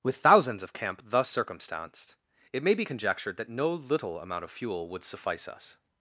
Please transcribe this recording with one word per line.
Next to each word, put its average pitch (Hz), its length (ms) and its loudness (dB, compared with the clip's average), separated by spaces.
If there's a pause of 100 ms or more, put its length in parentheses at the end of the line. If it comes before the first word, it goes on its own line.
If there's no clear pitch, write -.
With 127 140 0
thousands 127 460 6
of 92 100 -12
camp 95 320 -6
thus 123 240 2
circumstanced, - 880 -6 (380)
it 131 100 -4
may 190 100 4
be 214 120 0
conjectured 104 560 -2
that 110 100 -6
no 139 240 0
little 127 480 -2
amount 87 240 -6
of 82 60 -14
fuel 90 400 -6
would 92 120 -8
suffice - 460 -6
us. - 300 -16 (220)